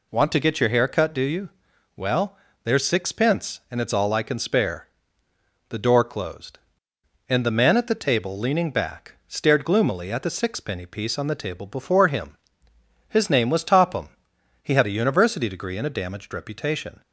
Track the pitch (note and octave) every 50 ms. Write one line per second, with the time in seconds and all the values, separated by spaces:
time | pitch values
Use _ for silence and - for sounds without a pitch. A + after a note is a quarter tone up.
0 | _ _ - A2 C#3 D3+ - D3 B2+ D#3 D3 - B2 G#2+ A#2+ A#2+ B2 C3+ - -
1 | D#3 D#3+ D#3+ C3+ C3 C#3 D#3 F#3 G3+ - _ _ _ _ _ _ _ _ _ -
2 | F#2+ G2 A2+ D3+ G3 G3 _ _ _ _ _ _ _ A2+ B2 C#3 - - F3 F#3
3 | F#3 - - - A3 A#3 G3 F#2+ - - - - _ _ B2 A#2+ A#2 A2 - G2+
4 | G2+ G#2 G#2+ A2 A2 - B2 A2+ - - - C3 G#2+ F2 E2 D#2 - _ _ _
5 | _ _ _ _ _ _ _ _ _ _ _ _ _ _ - A2 G2+ B2 B2 A#2+
6 | A#2+ - - G#2+ F#2 E2 D2+ - - - - _ _ _ _ _ _ _ _ _
7 | _ _ _ _ _ _ C3 B2 A#2 A#2 A2+ A2+ B2 C#3+ G3 A#3 A#3 A#3+ A3+ F3+
8 | - C#3+ B2 A2 F#2+ F#2+ G2 G2+ A2+ B2+ C#3+ E3 E3+ D#3 B2 A2 F2+ D2+ - -
9 | _ - - _ _ _ - - - D#3 D3+ D3 C#3 E3 F3+ A3 G3+ C3 G2 F2
10 | F2 F#2 A2 B2+ - E3+ - - - A3+ - - _ - G2 F2 F2+ - - G#2
11 | G#2 A2+ - - C#3 D3 D3+ - - G2 F2+ - G2+ F#2+ - C3+ - - F3+ F#3+
12 | G3 E3 C#3 G#2+ D#2 C#2+ - _ _ _ _ _ _ _ _ _ _ _ _ _
13 | _ _ - - G#3 - D3+ B2+ A#2 A#2+ D#3 D#3+ - - G3 F#3 F3+ F3 - F#2+
14 | D2+ - _ _ _ _ _ _ _ _ _ _ _ - C#3 C3+ B2+ G#2 G2+ G#2+
15 | A#2 C3 C3+ E3+ A3 A3+ - E3+ B2 G#2 F#2+ F2+ G2+ F#2 F#2 G2 B2 D3+ C3 G#2
16 | F#2 F2+ G2 G#2 - _ - F2+ - - G#2+ - - D3 D#3 D3 - - - G2
17 | _ _